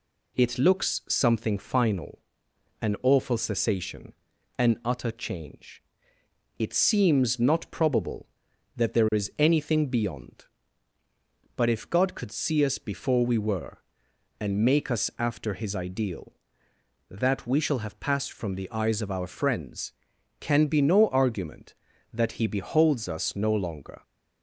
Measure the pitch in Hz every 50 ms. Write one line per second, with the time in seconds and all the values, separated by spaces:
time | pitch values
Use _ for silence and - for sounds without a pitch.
0 | _ _ _ _ _ _ _ - 123 120 - - 131 175 185 185 - - - -
1 | _ - - - - 120 117 110 - 113 104 98 - - - 127 120 113 101 87
2 | 76 - - _ _ _ _ _ _ _ _ _ _ _ _ _ - 107 104 -
3 | - 127 139 135 - - 123 110 - - 101 - - 120 101 95 - - - 67
4 | - - - _ _ _ _ _ _ _ _ - 123 120 113 - - 117 123 -
5 | - 117 - - - - 101 85 78 69 - _ - - - - _ _ _ _
6 | _ _ _ _ _ _ _ _ _ _ _ _ 113 - - - - - - 202
7 | 202 175 151 135 131 120 - - 120 131 156 165 - _ - - 160 156 135 110
8 | 85 76 65 55 - _ _ _ _ _ _ _ _ _ _ 120 117 113 - 120
9 | 110 110 107 107 101 - _ - 151 160 170 156 - - 156 156 151 131 123 117
10 | 107 90 76 67 58 - - - - _ _ _ _ _ _ _ _ _ _ _
11 | _ _ _ _ _ _ _ _ _ _ _ - 120 117 117 110 - _ - 170
12 | 190 185 - - 127 104 - - - - 160 151 143 139 - - _ - 98 -
13 | - 139 127 123 123 120 120 113 104 107 101 87 71 52 - _ _ _ _ _
14 | _ _ _ _ _ _ _ _ 104 101 98 101 110 123 139 147 - - 123 110
15 | - - _ - 120 120 - - - 110 92 - 117 101 98 95 90 92 92 107
16 | 107 98 82 65 - - _ _ _ _ _ _ _ _ _ _ _ _ _ _
17 | _ _ - 107 127 127 135 - - 120 131 151 156 - 147 120 107 107 - _
18 | - 147 139 139 - - - - - 101 95 92 95 - - 110 110 113 110 104
19 | 113 98 98 92 90 85 - - 135 139 123 90 73 60 57 - - - _ _
20 | _ _ _ _ _ _ _ _ - - 147 147 156 143 151 151 143 143 180 208
21 | 220 - 123 131 135 127 110 101 87 76 60 53 - - _ _ _ _ _ _
22 | _ _ - 113 117 113 - - 113 101 104 101 - - - 156 160 160 143 117
23 | - 92 80 80 - - - 98 104 107 107 104 95 85 80 76 69 - - -
24 | _ _ _ _ _ _ _ _